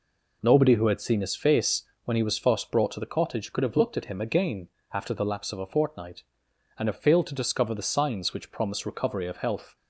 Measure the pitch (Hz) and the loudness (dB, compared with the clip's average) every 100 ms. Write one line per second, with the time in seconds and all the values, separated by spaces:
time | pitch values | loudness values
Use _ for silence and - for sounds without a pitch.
0 | _ _ _ _ 113 139 131 110 110 101 | _ _ _ _ 4 6 6 6 4 0
1 | - 110 95 - 147 139 - - _ _ | 0 -2 0 0 2 2 2 -4 _ _
2 | - 117 107 - 127 110 - 117 107 - | -2 0 0 2 2 0 0 0 0 -4
3 | 107 - 170 113 - - 131 147 233 - | -6 -2 -2 -4 -4 -2 0 2 2 -2
4 | - 95 113 170 190 101 90 _ _ 101 | -6 -6 0 0 0 -4 -10 _ _ -8
5 | - 107 104 104 - 98 95 151 151 - | -4 -2 -2 -2 -6 -8 -2 0 0 -4
6 | 87 - _ _ _ _ _ - 113 98 | -14 -14 _ _ _ _ _ -4 -4 0
7 | 147 170 131 139 123 - 113 107 - - | 4 4 2 -4 -4 -2 -2 -2 -2 0
8 | 147 104 90 101 - - 104 98 107 - | 0 -2 -4 -6 -12 -4 -2 -2 -8 -4
9 | 127 104 90 - 123 101 - _ | -4 -2 -6 -4 -4 -4 -8 _